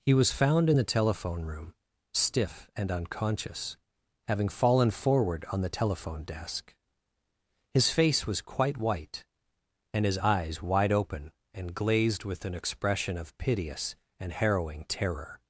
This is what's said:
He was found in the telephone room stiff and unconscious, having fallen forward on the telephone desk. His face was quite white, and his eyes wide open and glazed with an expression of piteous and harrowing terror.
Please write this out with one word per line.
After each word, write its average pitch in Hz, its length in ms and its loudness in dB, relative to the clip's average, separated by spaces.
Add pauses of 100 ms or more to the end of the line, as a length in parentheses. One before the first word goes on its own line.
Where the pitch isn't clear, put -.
He 139 120 4
was 131 160 6
found 160 360 4
in 156 100 6
the 127 100 4
telephone 101 580 0
room 80 320 -8 (380)
stiff - 640 -2
and 98 140 -2
unconscious, - 840 -4 (500)
having 101 220 2
fallen 123 420 4
forward 101 600 0
on 98 100 -2
the 90 120 -2
telephone 82 500 -4
desk. - 520 -10 (1000)
His 131 160 4
face 160 360 2
was 101 160 -2
quite 135 360 -2
white, 107 480 -4 (680)
and 107 120 2
his 95 120 2
eyes 87 460 0
wide 98 300 2
open 80 400 -2 (220)
and 90 200 -8
glazed 110 500 2
with 95 220 -6
an 90 80 -4
expression 95 640 -2
of 82 200 -10
piteous 90 580 -4 (240)
and 90 140 -6
harrowing 82 520 0
terror. - 640 -4